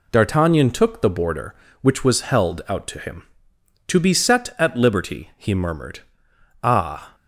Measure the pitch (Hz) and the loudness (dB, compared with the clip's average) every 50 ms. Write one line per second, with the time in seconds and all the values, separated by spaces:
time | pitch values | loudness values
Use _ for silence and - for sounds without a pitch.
0 | _ _ - 117 110 - - 160 156 170 165 156 139 120 - - 220 226 226 - | _ _ 2 2 2 2 2 2 2 4 4 4 4 2 4 2 0 0 0 -2
1 | - 107 87 87 85 85 80 71 57 - - _ _ _ _ _ - 135 131 - | -2 -2 0 0 -4 -4 -4 -6 -8 -14 -18 _ _ _ _ _ 0 0 0 2
2 | - 131 117 - - - 139 117 92 85 87 87 - - 98 85 - - - - | 0 0 0 0 -2 0 0 2 2 0 -2 -6 -8 -8 -8 -8 -8 -12 -14 -12
3 | - - - 85 - _ _ _ _ _ _ _ _ _ _ _ _ - - 180 | -12 -14 -14 -14 -20 _ _ _ _ _ _ _ _ _ _ _ _ 0 0 2
4 | 165 190 175 - - - 240 240 240 - - - 160 160 - 120 120 123 101 92 | 2 2 2 2 2 2 2 2 0 -8 -4 -2 -2 -2 2 4 4 4 4 2
5 | 82 - 80 - - - _ _ - 110 101 95 90 85 82 73 64 - - - | -4 -4 -12 -12 -12 -18 _ _ -4 -2 -2 0 -2 -4 -6 -8 -10 -14 -16 -18
6 | - _ _ _ _ _ _ _ _ _ _ _ - 117 123 104 85 78 73 - | -20 _ _ _ _ _ _ _ _ _ _ _ 0 2 2 2 0 -2 -10 -12
7 | - - _ _ _ | -14 -20 _ _ _